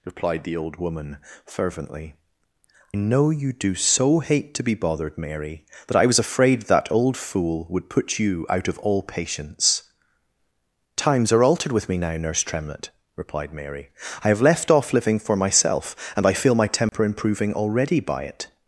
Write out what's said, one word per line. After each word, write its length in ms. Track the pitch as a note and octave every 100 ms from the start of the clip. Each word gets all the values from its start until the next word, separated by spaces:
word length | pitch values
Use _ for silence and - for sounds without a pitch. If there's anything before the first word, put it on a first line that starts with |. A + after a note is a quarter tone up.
replied 380 | - - F2 E2
the 140 | E2+ E2
old 200 | D#2+ D#2
woman, 400 | F2 D#2+ D2 C#2+ - -
fervently," 680 | - - F#2 E2+ D2+ D#2 D#2 - _ _ _ _ _ _ _
know 340 | G#2 G#2 C3 D3+
you 240 | D#3 C#3
do 220 | B2 G2+
so 440 | F#2 - - C3 E3
hate 340 | - D3 -
to 80 | -
be 120 | A#2+
bothered, 420 | G#2 E2+ D#2 D#2 -
Mary, 480 | D2+ D#2 D2+ E2 _ - -
that 100 | G#2+
I 80 |
was 140 | B2 A#2+
afraid 440 | A2 - C3 B2
that 280 | G#2 F2 -
old 260 | A2 B2+ -
fool 500 | - G2 E2+ E2 E2
would 220 | F2+ -
put 280 | - - -
you 280 | G#2+ F2 -
out 180 | F#2 F#2
of 100 | E2
all 220 | G#2 G2
patience."" 840 | - - E2+ - D2 - - - _ _ _ _ _ _ _ _ _ _ _ -
Times 380 | D#3 C3+ A2+
are 100 | A2+
altered 300 | B2+ E3+ D#3
with 160 | A2+ -
me 80 | F#2
now, 180 | E2+ D#2+
nurse 240 | D#2+ D#2+
Tremlett," 500 | - D#2+ D2+ D2 - _ _ -
replied 340 | - D2 D2
Mary;" 380 | D#2 C#2+ C#2+ C#2+ _ - -
I 60 | G#2+
have 100 | G#2
left 300 | C#3 E3 -
off 240 | D3+ -
living 260 | B2 A2 G#2+
for 160 | - G2+
myself, 800 | F#2+ - - C#2+ - - - -
and 100 | F#2+
I 60 |
feel 220 | F#2+ C3+
my 140 | A#2 G#2+
temper 360 | - A2 -
improving 480 | G#2+ G#2 A2 G#2 G#2
already 480 | G2 G#2+ A2+ C#3 E3
by 240 | F#2 C2+
it. 240 | C#2 - - _